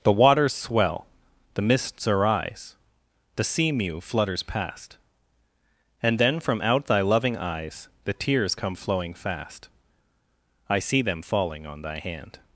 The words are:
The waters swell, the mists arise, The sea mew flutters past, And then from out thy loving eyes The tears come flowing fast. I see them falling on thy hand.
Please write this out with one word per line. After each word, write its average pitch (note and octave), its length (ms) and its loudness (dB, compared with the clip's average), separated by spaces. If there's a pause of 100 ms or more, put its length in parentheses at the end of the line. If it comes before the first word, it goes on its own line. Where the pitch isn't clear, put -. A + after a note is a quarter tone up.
The A2 80 6
waters C#3 420 6
swell, G2+ 520 0 (480)
the - 80 -2
mists A#2 460 2
arise, G#2 680 0 (600)
The A2+ 80 -2
sea D#3+ 280 0
mew F#2 300 -2
flutters G2 400 0
past, - 560 -8 (1040)
And A2+ 160 2
then B2+ 220 2
from B2 220 -2
out A#2+ 260 0
thy G#2 140 4
loving A2+ 360 2
eyes D#2+ 500 -8 (180)
The G2+ 80 -4
tears B2 420 0
come F#2+ 180 -4
flowing F2+ 400 -4
fast. - 560 -8 (1000)
I G2+ 120 0
see C3+ 240 0
them F2 180 -2
falling E2 460 -2
on D2+ 160 -12
thy D#2 160 -8
hand. E2 400 -12 (160)